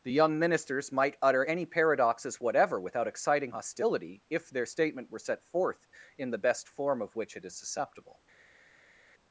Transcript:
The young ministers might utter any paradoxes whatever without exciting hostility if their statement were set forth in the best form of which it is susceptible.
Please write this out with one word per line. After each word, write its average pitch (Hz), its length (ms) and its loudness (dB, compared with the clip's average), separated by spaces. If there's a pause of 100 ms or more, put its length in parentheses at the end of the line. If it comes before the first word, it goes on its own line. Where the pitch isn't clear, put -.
The 123 100 -4
young 156 260 4
ministers 156 540 0
might 135 280 2
utter 135 240 4
any 165 220 -2
paradoxes 135 720 2
whatever 123 400 2
without 110 280 -4
exciting 139 440 -2
hostility 110 800 -4
if 160 200 -6
their 127 160 -2
statement 135 440 -4
were 110 100 -12
set - 240 -4
forth - 440 -4 (300)
in 127 140 -6
the 113 60 -4
best 120 300 0
form 139 340 -2
of 98 140 -8
which 110 200 -6
it 92 100 -12
is 90 120 -12
susceptible. - 640 -10 (1080)